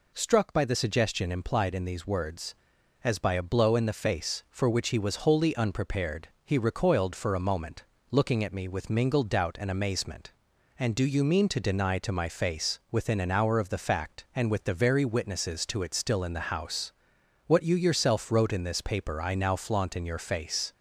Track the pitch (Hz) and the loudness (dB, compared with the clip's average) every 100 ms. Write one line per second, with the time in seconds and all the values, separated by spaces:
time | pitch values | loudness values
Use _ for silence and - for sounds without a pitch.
0 | _ - - 226 - 160 127 123 110 123 | _ -8 4 4 4 0 2 0 2 2
1 | 110 - 87 90 - 120 95 92 90 87 | 2 0 -2 -2 0 0 0 0 -4 -6
2 | 101 98 80 82 - - _ _ _ _ | -2 -2 -2 -8 -12 -14 _ _ _ _
3 | 123 107 98 90 87 120 110 117 113 - | -2 0 2 0 2 4 6 4 2 0
4 | - 78 - - _ - 127 117 - 117 | -2 -2 -4 -8 _ -2 2 2 0 -2
5 | 101 - 156 156 160 - 107 - 98 101 | -2 0 2 4 2 0 -2 -2 -4 -2
6 | 85 85 - _ - 143 110 - 180 131 | -4 -6 -12 _ -2 0 0 0 2 2
7 | 95 - 110 92 95 92 76 - _ _ | 0 -2 -2 0 0 -2 -4 -12 _ _
8 | _ 127 - 117 101 95 92 95 - 110 | _ 0 2 0 0 -4 -6 -6 -2 0
9 | 127 147 110 104 87 - 98 95 101 92 | 2 2 2 0 0 -2 -4 -2 -2 -2
10 | - - - _ _ _ _ - 123 107 | -6 -12 -18 _ _ _ _ -4 -2 0
11 | 135 139 143 185 202 120 101 98 95 92 | 2 2 4 4 2 0 0 0 0 0
12 | - 92 85 - 95 80 - - _ 113 | -2 -2 -4 -2 -4 -2 -6 -6 _ -2
13 | - 107 90 98 110 113 95 98 - 90 | 0 0 0 2 2 2 0 -4 -2 -2
14 | 80 - - 135 117 104 - 87 120 135 | -4 -16 -10 -4 0 0 -2 2 2 2
15 | 135 113 104 90 - 80 - 104 87 - | 2 -2 -2 -6 -6 -6 -4 -4 -4 -4
16 | - 104 87 85 - 82 78 - - _ | 0 0 0 -4 -4 -6 -6 -8 -8 _
17 | _ _ _ _ - 170 165 180 175 151 | _ _ _ _ 2 2 4 2 2 2
18 | 139 107 - 113 110 101 87 85 - 101 | 2 2 2 2 2 0 -4 -4 -2 -4
19 | - 78 87 95 95 95 - 107 92 92 | -4 -6 -2 0 0 0 0 0 0 -4
20 | 85 82 - 87 85 - - _ | -6 -6 -4 -6 -4 -6 -6 _